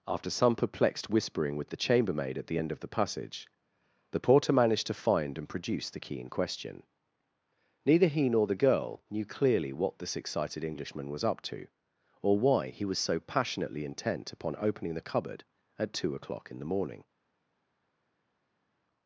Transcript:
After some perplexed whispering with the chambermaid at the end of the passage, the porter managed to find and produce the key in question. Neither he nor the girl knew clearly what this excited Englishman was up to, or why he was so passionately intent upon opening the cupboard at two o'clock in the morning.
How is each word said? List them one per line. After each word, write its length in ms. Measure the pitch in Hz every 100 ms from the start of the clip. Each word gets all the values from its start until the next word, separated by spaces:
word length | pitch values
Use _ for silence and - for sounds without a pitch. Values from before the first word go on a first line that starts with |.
| -
After 240 | 87 90
some 240 | - 123
perplexed 560 | 117 113 - 120 - -
whispering 460 | 110 - - 73 73
with 120 | 73
the 80 | -
chambermaid 580 | - 123 104 76 67
at 120 | 67 -
the 100 | 82
end 160 | 78
of 80 | 78
the 80 | -
passage, 600 | - 98 - 55 - - _ _ _ _ _ _
the 80 | -
porter 340 | - 139 -
managed 340 | 135 117 107 -
to 60 |
find 440 | 110 - 92 73 71
and 120 | 76
produce 400 | 92 87 87 -
the 100 | 82
key 220 | - 67
in 80 | 64
question. 540 | - 90 - 53 50 _ _ _ _ _ _ _ _ _ _
Neither 240 | 131 170 175
he 220 | 151 135
nor 180 | 113 104
the 160 | 95
girl 400 | 135 95 60 55 _
knew 160 | 107 107
clearly 480 | - 135 107 69
what 260 | 71 92 -
this 160 | 87 78
excited 480 | - 82 76 78
Englishman 460 | 80 76 69 76 69
was 160 | 73 110
up 160 | 87
to, 240 | - 53 - _ _ _ _ _
or 160 | 101 101
why 320 | 131 120 65
he 140 | -
was 160 | 101 92
so 180 | - 82
passionately 680 | - 135 123 - 78 71
intent 480 | 73 69 113 78 -
upon 240 | - 85 73
opening 340 | 107 104 87
the 140 | 80 -
cupboard 360 | 123 - - _ _ _ -
at 140 | 107
two 200 | - 80
o'clock 380 | 69 - 57 -
in 80 | 64
the 120 | 73
morning. 300 | 95 80 52 - _ _ _ _ _ _ _ _ _ _ _ _ _ _ _ _ _ _ _